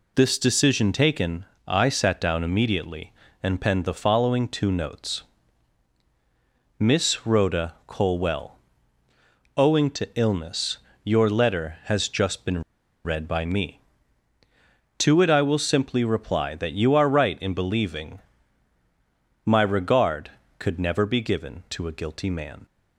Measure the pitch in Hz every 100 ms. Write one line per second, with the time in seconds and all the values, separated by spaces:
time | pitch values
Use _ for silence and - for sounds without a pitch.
0 | _ - 131 - 127 - 143 127 104 95
1 | 147 147 87 85 - _ - 92 127 -
2 | 98 87 87 82 85 92 117 92 76 78
3 | - _ - _ 95 92 110 95 87 87
4 | 104 110 123 123 120 - 104 90 76 -
5 | - - - _ _ _ _ _ _ _
6 | _ _ _ _ _ _ _ _ 107 156
7 | - - 113 110 98 85 82 - - -
8 | 98 87 87 73 62 - _ _ _ _
9 | _ _ _ _ _ - 143 156 143 -
10 | - - 113 95 80 - - - _ _
11 | 107 110 110 107 120 90 80 80 - 104
12 | - - 98 - - 87 82 _ _ _
13 | 82 80 80 82 82 98 82 - _ _
14 | _ _ _ _ _ _ _ _ _ _
15 | - 160 175 147 143 147 - 143 135 127
16 | 117 110 - 85 71 82 85 85 120 147
17 | 147 143 120 80 95 92 92 113 101 78
18 | 78 95 _ _ _ _ _ _ _ _
19 | _ _ _ _ - 110 104 101 92 127
20 | 95 76 - - _ _ - 85 87 85
21 | 104 120 113 87 69 73 - - 82 80
22 | 80 - 98 85 73 - - _ _